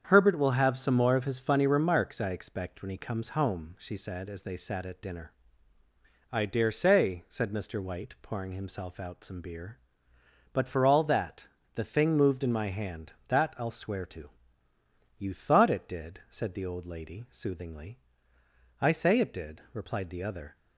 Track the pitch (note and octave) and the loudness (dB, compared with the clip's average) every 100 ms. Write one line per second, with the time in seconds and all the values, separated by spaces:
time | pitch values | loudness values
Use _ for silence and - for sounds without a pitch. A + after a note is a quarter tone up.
0 | - G3+ G3 E3 C#3 B2+ C3 B2+ - B2 | 8 8 8 4 2 4 2 2 2 4
1 | B2 C3 C3 B2+ - C#3+ C#3 C#3+ E3 D#3+ | 6 4 0 -4 0 2 4 4 4 2
2 | F#2+ - G2+ F2+ - - F2+ - G2 F#2 | 0 -2 -4 -4 -8 -8 -8 -8 -10 -8
3 | - A2+ A2 D3+ C3+ F2+ D#2+ F#2 - G2+ | -6 -6 -4 -2 0 -2 -8 -14 -10 -8
4 | - F2+ F#2+ G2+ - F2+ - F#2+ F#2 - | -6 -8 -8 -10 -10 -8 -6 -6 -6 -10
5 | G2 E2+ D#2 _ _ _ _ _ _ _ | -10 -10 -12 _ _ _ _ _ _ _
6 | _ _ _ A#2 G#2 A#2 A2+ - F3+ G3 | _ _ _ -2 0 4 2 4 6 6
7 | G#2+ F2 - - A2 G#2 - G#2+ F#2 F2+ | 4 -2 -10 -4 -2 -2 -4 -6 -4 -6
8 | - - - G#2 F#2+ F#2 G2 - F#2 - | -8 -14 -8 -6 -4 -6 -8 -8 -10 -8
9 | F2+ F2 - F#2 E2+ E2+ F2+ A#2+ _ _ | -10 -10 -12 -10 -8 -10 -12 -14 _ _
10 | _ _ _ _ _ C3 B2+ C3+ C3 D3 | _ _ _ _ _ -4 -2 2 6 4
11 | D3+ A#2+ E2+ - - _ _ - G#2+ D3+ | 4 0 0 -10 -20 _ _ -8 -2 2
12 | D#3 D#3 C#3+ C3 C3 A2+ G#2 F#2+ G2+ E2 | 4 6 4 4 0 0 -2 -4 -6 -8
13 | D#2+ - - C3 D#3 - A#2 - - G2 | -14 -20 0 2 2 -4 -8 -6 -6 -6
14 | F2+ - C#2+ _ _ _ _ _ _ _ | -6 -12 -16 _ _ _ _ _ _ _
15 | _ _ G2 F2+ - D#3+ A3+ G#2 - F2 | _ _ -8 -8 4 6 6 2 -4 -10
16 | D#2 F#2+ - - G#2+ F2+ F#2 F2+ F2 E2+ | -10 -16 -16 -8 -6 -4 -6 -6 -8 -10
17 | D#2+ F2+ A#2+ - G#2+ E2+ E2+ D#2 E2+ A#2+ | -10 -14 -14 -8 -8 -6 -10 -12 -14 -16
18 | _ _ _ _ _ _ _ _ C#3 D#3+ | _ _ _ _ _ _ _ _ 0 2
19 | E3+ A#3 D3+ - D#2 D#2 - A2 - G#2+ | 2 2 2 -4 -10 -14 -12 -12 -6 -6
20 | F2 F2 G2 F2+ D2 _ _ | -4 -6 -6 -8 -14 _ _